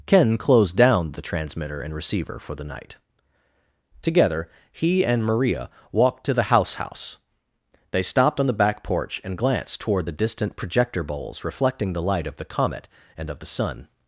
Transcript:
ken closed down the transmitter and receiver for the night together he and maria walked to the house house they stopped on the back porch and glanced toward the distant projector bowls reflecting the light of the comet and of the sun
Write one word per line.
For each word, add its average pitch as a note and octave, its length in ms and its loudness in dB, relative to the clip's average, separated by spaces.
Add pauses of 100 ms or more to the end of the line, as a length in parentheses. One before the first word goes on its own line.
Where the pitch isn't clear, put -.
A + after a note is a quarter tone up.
ken A#2+ 320 6
closed A2 380 6
down G2 380 4
the - 80 -10
transmitter D#2 600 -6
and D2+ 120 -8
receiver D#2 460 -4
for - 160 -10
the D2 80 -10
night - 340 -12 (1040)
together G2 480 0 (220)
he F3+ 340 0
and A#2 180 0
maria A2 460 0 (220)
walked B2 340 2
to C#3 80 0
the A2+ 160 0
house A2 260 4
house - 420 -10 (760)
they F#2 120 2
stopped C3 360 2
on C#3 80 2
the B2+ 60 0
back G#2 300 0
porch - 400 -4
and F#2+ 140 -6
glanced A2+ 440 -2
toward F#2 260 0
the E2 80 -6
distant G#2+ 440 -2
projector G2 460 -2
bowls C#2+ 400 -8
reflecting F#2+ 520 -2
the E2+ 80 -2
light F2+ 240 -2
of D#2 100 -8
the - 80 -10
comet G#2+ 420 -4 (300)
and D#2 140 -8
of D2 80 -8
the - 80 -12
sun D2 420 -4 (180)